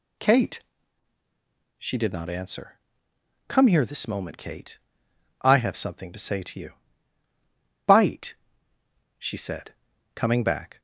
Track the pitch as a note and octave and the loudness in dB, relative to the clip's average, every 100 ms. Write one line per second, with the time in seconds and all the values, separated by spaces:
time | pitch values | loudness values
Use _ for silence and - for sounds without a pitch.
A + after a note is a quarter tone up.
0 | _ _ - B3+ - - _ _ _ _ | _ _ 2 4 2 -6 _ _ _ _
1 | _ _ _ _ _ _ _ _ - A#2 | _ _ _ _ _ _ _ _ -6 -2
2 | A2 F2+ E2 F2 F#2 - - _ _ _ | -2 -2 -6 -6 -6 -8 -10 _ _ _
3 | _ _ _ _ _ - C4 E3+ A#2 D3 | _ _ _ _ _ 2 4 4 2 -4
4 | - G2+ F2+ - - D#2+ - - _ _ | -4 -4 -6 -10 -12 -12 -14 -20 _ _
5 | _ _ _ _ C3 C3+ A2+ - G2 - | _ _ _ _ 4 4 2 -4 -6 -8
6 | F2+ F#2+ - G2 F2+ G2+ E2+ - _ _ | -12 -4 -2 -2 -6 -12 -14 -16 _ _
7 | _ _ _ _ _ _ _ _ - G#3 | _ _ _ _ _ _ _ _ 6 6
8 | F#3 - - - _ _ _ _ _ _ | 6 -2 -10 -10 _ _ _ _ _ _
9 | _ _ - - - D#2+ - _ _ _ | _ _ -8 -6 -4 -6 -10 _ _ _
10 | _ - A2+ A#2+ G2+ D2+ D#2+ - | _ -4 0 2 0 -2 -8 -20